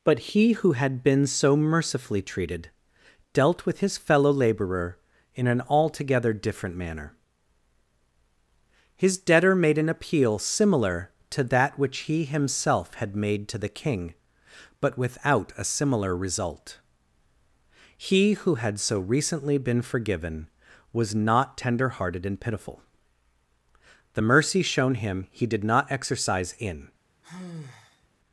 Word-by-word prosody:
But 155 -3 +4
he 220 +2 +4
who 205 -4 +2
had 135 -3 -2
been 140 0 +4
so 135 +1 +4
mercifully 150 -8 0
treated, 85 -3 -7 0.6
dealt 175 - +3
with 180 - -2
his 200 -1 -1
fellow 145 -2 +4
laborer 100 -9 -1 0.4
in 125 -1 -1
an 120 0 +2
altogether 145 -6 +2
different 100 -3 -6
manner. 80 -4 -10 1.8
His 185 0 +2
debtor 185 +1 +6
made 155 -4 +4
an 155 +1 +2
appeal 135 - 0
similar 100 - +1 0.2
to 145 - -1
that 130 +3 +2
which 135 -1 -1
he 160 0 -2
himself 140 -2 -1
had 105 -4 -7
made 105 0 -2
to 115 - -7
the 105 -1 -6
king, 100 - -5 0.7
but - - -1
without 125 +3 -1
a - - -7
similar 115 -11 0
result. 90 -1 -6 1.2
He 195 +2 +3
who 190 -4 0
had 105 -4 -4
so 105 +1 0
recently 140 - 0
been 120 -3 -1
forgiven 90 - -5 0.4
was 115 -2 -2
not 110 +5 +2
tender 125 +1 0
hearted 90 -4 -6
and 100 -1 -5
pitiful. 110 -5 -9 1.3
The 110 - -1
mercy 155 - +5
shown 135 -5 +1
him 95 -5 -5
he 120 - -4
did 110 -3 -3
not 135 +5 +2
exercise 95 -10 -2
in 85 - -9
125 Hz, 130 wpm, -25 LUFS, 105-150 Hz, 1.8 s, debtor